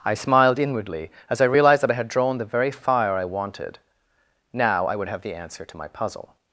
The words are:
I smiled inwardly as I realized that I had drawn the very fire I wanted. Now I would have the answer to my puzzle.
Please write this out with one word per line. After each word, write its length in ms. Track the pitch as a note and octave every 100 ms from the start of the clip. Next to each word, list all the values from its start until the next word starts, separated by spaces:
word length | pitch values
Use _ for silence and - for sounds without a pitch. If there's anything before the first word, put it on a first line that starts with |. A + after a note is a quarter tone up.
I 120 | G#2
smiled 420 | G#2+ - C3 C3 B2+
inwardly 540 | C#3+ A#2+ G2+ E2 D#2+ - -
as 120 | A2+
I 160 | B2+
realized 280 | C#3 D3 C#3+
that 80 | B2+
I 80 | A#2+
had 100 | A2+
drawn 300 | B2+ B2+ C3
the 60 |
very 260 | G#2+ A#2+ C3+
fire 440 | - - B2+ G#2+
I 100 | F#2+
wanted. 540 | F#2 G2 G2+ - G1+ - _ _ _ _ _ _ _
Now 340 | B2 A#2 F#2 F2+
I 80 |
would 140 | G#2 F#2
have 140 | F#2+
the 120 | G#2
answer 300 | E2+ E2+ -
to 120 | E2 E2
my 120 | D2+
puzzle. 460 | - G#2+ - - _ _